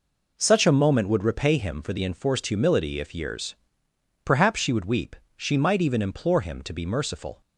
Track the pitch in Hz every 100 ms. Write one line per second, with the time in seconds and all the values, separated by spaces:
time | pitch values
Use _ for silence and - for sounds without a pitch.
0 | _ _ _ _ - 220 175 139 147 131
1 | 98 107 107 - 143 151 101 73 - 95
2 | 92 - 139 127 - 101 156 131 76 71
3 | 73 87 71 57 - - _ _ _ _
4 | _ _ - 135 202 - - 113 90 123
5 | - - _ _ - 143 156 202 160 120
6 | 98 - 170 175 90 65 69 80 85 120
7 | - 87 76 - _